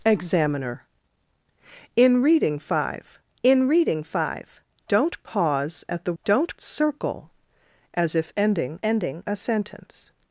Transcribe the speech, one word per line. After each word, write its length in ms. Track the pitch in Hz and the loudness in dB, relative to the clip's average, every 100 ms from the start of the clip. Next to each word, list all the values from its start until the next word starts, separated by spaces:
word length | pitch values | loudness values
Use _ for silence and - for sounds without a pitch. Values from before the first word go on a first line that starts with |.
Examiner. 800 | 226 208 180 175 151 143 131 120 _ _ _ _ _ _ _ _ _ - - | 2 0 0 2 2 0 -4 -8 _ _ _ _ _ _ _ _ _ -20 -4
In 280 | - 254 247 | 4 4 4
reading 340 | 277 320 170 147 | 4 4 2 -2
five 640 | - 160 139 - - - _ _ | -2 -2 -2 -8 -14 -20 _ _
in 260 | 254 262 262 | 2 4 4
reading 320 | 330 302 156 | 2 2 -2
five, 600 | 151 185 156 - - - _ _ - | -4 -4 -2 -6 -12 -20 _ _ 0
don't 340 | 202 320 - | 2 2 -4
pause 600 | - 214 165 139 143 - - | -6 0 2 2 -2 -6 -6
at 160 | 170 | -4
the 80 | - 170 | -4 -4
don't 340 | - 214 330 - | 0 0 0 -6
CIRCLE 680 | - - 302 - 147 87 147 _ _ _ _ _ _ | -12 -2 -2 0 -6 -6 -14 _ _ _ _ _ _
as 220 | - 170 165 | -2 0 0
if 160 | 160 - | -2 -2
ending 440 | 214 180 131 160 | 0 0 -4 -4
ending 420 | 214 220 170 156 | -2 -2 -2 -6
a 100 | - | -6
sentence.) 760 | 202 - 220 202 - - - - _ _ | -4 -2 -2 -2 -12 -16 -16 -16 _ _